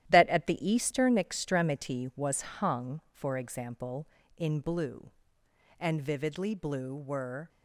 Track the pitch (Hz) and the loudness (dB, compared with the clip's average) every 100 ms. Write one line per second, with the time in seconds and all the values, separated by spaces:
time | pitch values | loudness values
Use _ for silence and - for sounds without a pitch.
0 | - 175 165 170 - 170 180 233 - - | 8 8 8 4 2 -2 2 0 0 2
1 | 254 226 175 - - 180 170 143 - 127 | 4 4 0 -6 0 2 2 0 -2 -4
2 | 127 - 143 135 - - 196 123 127 151 | -4 -4 -2 -2 -6 -2 0 0 -4 -10
3 | _ - 143 131 120 - 120 120 123 131 | _ -8 -4 -4 -6 -8 -10 -8 -8 -8
4 | 156 _ _ - 160 151 165 170 143 - | -10 _ _ -6 -2 -2 -2 -2 -4 -6
5 | - _ _ _ _ _ _ _ 165 156 | -18 _ _ _ _ _ _ _ -2 -2
6 | 139 143 151 147 196 214 151 139 131 139 | -2 -2 -2 -2 -4 -4 -4 -4 -4 -8
7 | 139 139 127 131 165 _ | -6 -6 -4 -8 -12 _